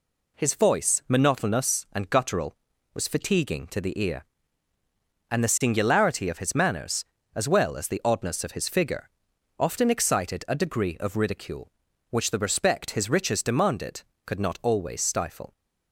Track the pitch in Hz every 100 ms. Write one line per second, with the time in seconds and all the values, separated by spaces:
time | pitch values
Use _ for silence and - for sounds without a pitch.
0 | _ _ _ _ 147 - 208 98 - -
1 | - 127 143 127 110 113 - - - 98
2 | 98 135 - 92 76 _ _ _ _ -
3 | - 151 - 190 139 71 67 104 92 -
4 | 98 67 - _ _ _ _ _ _ _
5 | _ _ _ 117 117 - 127 110 107 170
6 | 208 - 92 82 95 139 180 87 57 -
7 | - _ _ 110 113 196 98 67 - 98
8 | 117 113 90 - 85 90 - 185 165 -
9 | - _ _ _ _ - 151 - 240 233
10 | - 107 87 90 - 143 85 117 92 80
11 | 101 107 107 - - 71 - _ _ _
12 | _ 117 - 104 98 - 190 123 - -
13 | 104 165 - 107 - 123 196 104 71 -
14 | _ _ - 92 95 - 117 107 76 60
15 | - - 82 - - _ _ _ _